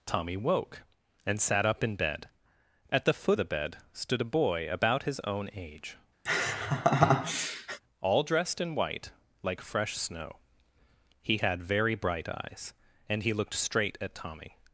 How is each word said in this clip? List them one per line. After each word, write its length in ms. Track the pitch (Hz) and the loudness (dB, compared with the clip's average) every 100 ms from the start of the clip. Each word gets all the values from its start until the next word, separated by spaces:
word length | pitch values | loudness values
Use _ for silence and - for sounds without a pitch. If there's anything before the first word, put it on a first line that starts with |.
Tommy 300 | - 95 85 | 0 -2 0
woke, 460 | 92 123 180 - - - _ _ _ | -2 2 0 0 -14 -20 _ _ _
and 140 | - 104 | -2 0
sat 260 | - 101 | 2 4
up 180 | 107 110 | 4 2
in 120 | 117 | -2
bed. 320 | 101 78 73 - _ _ _ _ _ _ | 0 0 -2 -10 _ _ _ _ _ _
At 160 | 135 | 2
the 80 | - | 2
foot 260 | 151 - | 2 2
the 100 | 196 | 2
bed 320 | 87 76 76 - - | 2 -2 -2 -8 -18
stood 280 | - - 120 | -12 -4 -2
a 140 | 117 | 0
boy 360 | 160 127 85 80 | 2 2 2 -2
about 320 | 87 110 127 | 2 2 2
his 160 | - 131 | -2 -4
own 280 | 104 101 101 | -2 -2 -4
age, 420 | 95 82 76 - - _ _ - - - - - - - 135 - 131 - - - - - - _ _ | -8 -12 -12 -14 -16 _ _ -2 0 0 -2 -2 2 4 6 6 6 2 -4 -4 -6 -10 -12 _ _
all 220 | 95 113 | 4 4
dressed 360 | 151 160 180 - | 4 0 0 -4
in 160 | 170 143 | -2 0
white, 360 | 82 80 - - _ _ | 0 -2 -10 -18 _ _
like 200 | 92 90 | -4 -4
fresh 340 | - 107 107 - | -2 -2 -2 -4
snow. 420 | - 85 76 - _ _ _ _ _ _ _ _ | -6 -6 -10 -12 _ _ _ _ _ _ _ _
He 160 | - 107 | 0 2
had 240 | 107 87 | 2 0
very 340 | 87 101 113 110 | 0 2 2 2
bright 320 | 92 82 - | 0 0 -4
eyes, 460 | - - - - _ - _ - | -6 -8 -12 -16 _ -20 _ -4
and 160 | 107 | 0
he 100 | 113 | 0
looked 200 | 107 101 | 0 -2
straight 440 | - - 117 104 - | -2 0 0 0 -4
at 140 | 98 - | -10 -8
Tommy. 400 | 85 78 - - - | -10 -10 -14 -20 -20